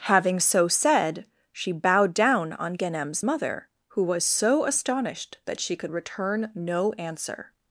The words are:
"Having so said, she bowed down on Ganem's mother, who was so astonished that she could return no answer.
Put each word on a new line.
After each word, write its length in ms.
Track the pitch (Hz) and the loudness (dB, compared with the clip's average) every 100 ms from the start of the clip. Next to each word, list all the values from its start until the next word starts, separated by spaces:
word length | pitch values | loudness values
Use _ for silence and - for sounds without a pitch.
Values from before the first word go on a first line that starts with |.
"Having 340 | - 190 185 185 | 6 4 4 2
so 280 | - 196 175 | 4 4 4
said, 580 | - 294 285 160 160 - _ _ | 4 4 4 2 -4 -14 _ _
she 200 | - - | -8 -6
bowed 420 | 160 185 190 202 | 0 4 4 4
down 400 | 175 233 240 160 | 4 2 2 -2
on 220 | - 170 | -6 -6
Ganem's 480 | 180 180 160 143 156 | -4 -4 -4 -4 -4
mother, 460 | 220 302 131 - - _ _ | -2 -2 -4 -6 -12 _ _
who 140 | - | -2
was 200 | 180 175 | 0 0
so 420 | - - 214 285 | 0 2 2 2
astonished 760 | 277 277 - 254 226 - - - | 2 -2 -2 -2 -4 -6 -14 -12
that 140 | - - | -10 -6
she 160 | - | -6
could 160 | 170 160 | -6 -6
return 640 | 165 165 - 190 214 220 | -8 -8 -6 -2 -2 -4
no 380 | 202 170 175 202 | -6 -2 0 0
answer. 600 | - 165 165 - - - _ _ | -2 -10 -8 -8 -10 -12 _ _